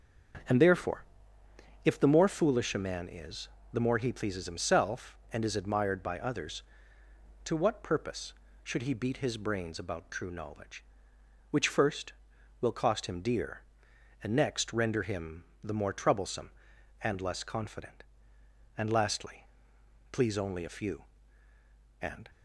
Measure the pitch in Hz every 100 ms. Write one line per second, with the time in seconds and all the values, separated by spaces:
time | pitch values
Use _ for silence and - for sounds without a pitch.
0 | _ - - - - 123 170 175 - -
1 | - - - - - - - - 160 -
2 | 143 156 196 - 160 123 - 104 95 90
3 | 87 87 76 - - - - 117 117 117
4 | 123 104 107 92 90 82 - 180 95 123
5 | - - - 117 110 101 95 104 101 95
6 | 90 87 123 110 76 - - - - -
7 | - - - - - 160 196 - - 156
8 | - - - - - - - 147 127 117
9 | 127 127 135 113 104 101 85 80 90 82
10 | - - 95 87 73 76 - - - -
11 | - - - - - 151 - - 143 -
12 | - - - _ - - 120 - 127 107
13 | - 87 101 113 71 - - - - -
14 | - - 185 123 120 - - 113 113 107
15 | 90 92 80 82 - - 104 107 101 -
16 | - 110 90 - 65 - - - - -
17 | 113 98 92 87 - 113 104 - - -
18 | - _ - - - _ - - 110 113
19 | 104 - - - - - - _ - -
20 | - - 117 104 98 90 82 - 104 76
21 | - _ - - - - _ - - _
22 | - - - _